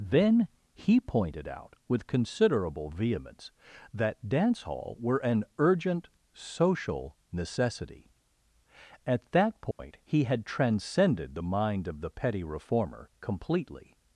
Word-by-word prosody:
Then 215 - +5 0.3
he 220 +5 +5
pointed 110 - -2
out - - -12
with 125 -1 -1
considerable 115 - +1
vehemence 100 - -4 0.4
that 110 0 -2
dance 215 - +2
hall - - -8
were 120 +3 +1
an 120 -5 +1 0.2
urgent 175 +2 +3 0.2
social 165 - -1
necessity. 90 +7 -4 1.0
At 125 -1 -1
that 205 +6 +4
point - - -9
he 155 -2 +2
had 130 -4 0
transcended 105 - +1
the 85 - -6
mind 100 0 -1
of 75 -4 -8
the - - -6
petty 115 -9 -3
reformer 80 +8 -3
completely. 160 - -4
120 Hz, 120 wpm, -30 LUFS, -, 1.0 s, Then